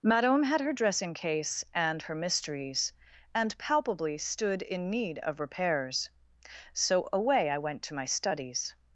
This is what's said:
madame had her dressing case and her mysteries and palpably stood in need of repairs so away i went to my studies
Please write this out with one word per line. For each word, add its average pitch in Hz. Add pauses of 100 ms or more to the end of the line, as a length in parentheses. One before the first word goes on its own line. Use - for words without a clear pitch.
madame 240
had 294
her 285
dressing 196
case 156 (120)
and 160
her 160
mysteries 143 (440)
and 226
palpably 180
stood 196
in 180
need 202
of 151
repairs 147 (640)
so -
away 208
i 143
went 147
to -
my 135
studies 135 (220)